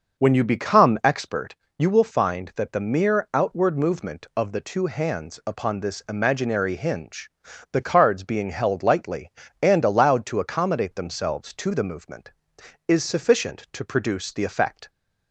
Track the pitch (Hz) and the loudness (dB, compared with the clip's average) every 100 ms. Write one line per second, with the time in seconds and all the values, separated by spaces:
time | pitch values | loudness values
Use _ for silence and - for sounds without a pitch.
0 | _ _ 135 131 120 113 - 214 156 107 | _ _ 4 4 2 -2 4 6 6 6
1 | 135 - - 78 - - _ - 165 214 | 2 0 -6 -8 -8 -16 _ -2 2 2
2 | 220 - 95 90 92 - 104 104 104 139 | 2 0 0 -2 -8 -6 -4 -4 -2 0
3 | 202 214 - 131 180 165 185 147 156 175 | 2 0 0 -2 -2 0 0 2 -2 -2
4 | 95 76 - - 107 101 - 185 180 127 | -8 -12 -6 -4 -4 -6 -6 -4 -4 -2
5 | 160 92 80 - - - 113 104 98 - | -4 -4 -8 -10 -10 -4 -4 -2 -4 -6
6 | - 104 117 135 120 107 95 90 160 101 | -8 -2 -2 0 -2 0 -2 -2 -4 -4
7 | 69 - - _ - - - 135 - 175 | -8 -16 -18 _ -20 -20 -4 -4 4 6
8 | 135 95 95 110 98 82 113 95 98 160 | 6 2 -4 -4 -4 -2 -2 2 2 2
9 | - 82 - - - _ 175 190 117 104 | 0 -10 -10 -20 -20 _ 2 4 4 4
10 | 139 127 - 110 90 - 185 147 95 - | 4 4 0 -4 -4 -4 -2 -2 -4 -6
11 | 87 - 87 73 - - 190 175 98 87 | -10 -6 -4 -4 -10 -8 -4 -2 -4 -8
12 | - 62 - _ _ _ - _ - 165 | -14 -18 -18 _ _ _ -20 _ 0 2
13 | - 160 - 233 90 67 - - - 127 | 2 -2 2 2 2 -10 -16 -12 -2 -2
14 | 110 95 - - 98 - 87 _ - _ | 0 -4 -6 -4 -4 0 -2 _ -20 _
15 | _ _ _ | _ _ _